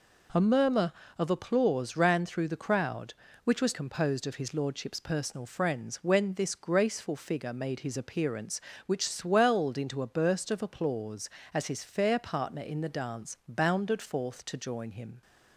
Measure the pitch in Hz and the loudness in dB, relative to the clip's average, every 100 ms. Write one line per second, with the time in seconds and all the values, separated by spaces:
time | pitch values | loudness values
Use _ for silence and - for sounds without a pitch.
0 | _ _ _ 175 202 262 269 240 170 - | _ _ _ 4 6 6 4 4 0 -4
1 | - - 160 180 - 240 240 131 120 156 | -18 -4 0 0 2 2 4 2 -2 4
2 | 170 175 175 - 160 156 - 208 143 117 | 4 6 0 -2 -2 -4 0 2 2 -4
3 | 117 - - - - 240 254 - 139 - | -10 -16 -20 -4 0 2 2 0 -6 0
4 | 151 135 143 - 131 156 143 135 139 - | 2 2 -4 -6 -4 -2 -2 -4 -8 -10
5 | - 156 135 139 120 - 180 135 113 - | -4 -2 -2 -8 -10 0 0 0 -6 -4
6 | 170 190 202 185 190 - - 180 220 - | 4 4 4 -2 -4 -4 2 4 4 0
7 | - 147 - 156 120 123 135 131 143 131 | -6 -6 -2 -4 -2 -4 -4 -4 -4 -6
8 | - - 151 110 107 - - - - 190 | -4 -2 -2 -2 -8 -10 -10 -16 -4 -2
9 | - - 180 202 247 220 143 127 135 135 | -2 -4 4 6 6 4 2 -2 -4 -4
10 | 123 160 165 185 - - 202 - 160 120 | -2 2 2 2 -2 -4 -6 -2 -2 -2
11 | 107 107 - - - 156 - 131 - - | -4 -8 -12 -14 -4 -4 -2 -6 -4 0
12 | 202 233 - 151 131 151 - 151 156 143 | 2 2 0 -4 -2 -6 -6 -4 -4 -4
13 | 123 117 110 - - 123 160 185 202 220 | -6 -6 -10 -14 -8 2 4 4 0 -2
14 | - 143 123 - - 139 - 117 113 104 | -2 -2 -2 -6 -10 -8 -6 -6 -6 -10
15 | 117 120 _ _ _ | -12 -14 _ _ _